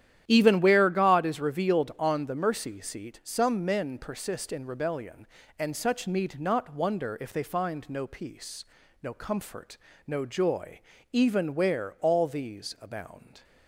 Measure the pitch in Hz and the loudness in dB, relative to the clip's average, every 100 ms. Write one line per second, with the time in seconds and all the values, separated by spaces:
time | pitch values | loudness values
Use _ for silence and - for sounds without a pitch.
0 | _ _ - 226 220 190 185 202 196 180 | _ _ 6 8 8 8 6 8 6 4
1 | 190 180 165 143 147 143 190 170 139 - | 4 4 2 -2 -2 0 2 2 2 -2
2 | 160 151 139 131 202 226 123 98 - 104 | 0 0 -2 0 0 -2 -8 -10 -12 -12
3 | 110 - - - 240 220 175 208 151 127 | -14 -16 -8 0 2 2 0 -2 -2 -8
4 | - 127 - 180 - 156 131 127 156 156 | -10 -8 -6 -6 -6 -8 -8 -4 -4 -4
5 | 101 - 107 - - - 151 147 240 247 | -10 -16 -20 -20 -20 -6 -6 -2 -2 -2
6 | - 190 185 135 165 233 - 143 180 208 | -2 -2 -2 -4 -2 -2 -2 -4 -2 -2
7 | 123 110 131 160 143 175 180 156 139 139 | -6 -6 -6 -6 -4 -4 -4 -6 -8 -8
8 | 131 - 147 104 - - - _ _ _ | -8 -8 -12 -12 -16 -16 -18 _ _ _
9 | 131 117 - 208 - 104 - - - - | -12 -10 -4 -4 -6 -14 -16 -20 -20 -20
10 | - 147 131 180 185 113 87 - _ - | -6 -6 -4 2 2 2 -6 -16 _ -20
11 | _ 240 254 202 160 143 185 143 98 - | _ 2 4 2 0 2 2 2 -4 0
12 | 160 170 160 147 123 101 - - 104 110 | 2 4 2 -2 -6 -10 -12 -14 -10 -10
13 | 87 - - - _ _ | -10 -16 -20 -20 _ _